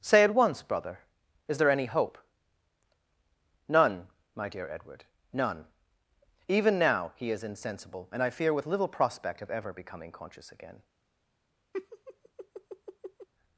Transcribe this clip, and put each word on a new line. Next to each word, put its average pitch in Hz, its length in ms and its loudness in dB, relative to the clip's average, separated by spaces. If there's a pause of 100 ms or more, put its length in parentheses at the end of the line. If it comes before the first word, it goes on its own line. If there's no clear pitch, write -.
Say 208 200 8
at 208 100 4
once, 214 300 4
brother, 87 380 -4 (460)
is 139 120 -2
there 147 100 6
any 135 160 4
hope?" 117 320 -2 (1500)
"None, 117 400 4 (260)
my 104 140 -6
dear 95 180 -8
Edward! 73 380 -14 (260)
None! 101 360 -4 (840)
Even 202 300 2
now 110 380 2
he 120 140 -6
is 107 140 -4
insensible, 98 680 -10
and 120 120 -4
I 127 80 0
fear 160 240 -2
with 139 120 -4
little 190 220 -2
prospect - 540 -4
of 101 80 -12
ever 104 240 -6
becoming 85 360 -14
conscious - 420 -18
again." 87 280 -20 (2750)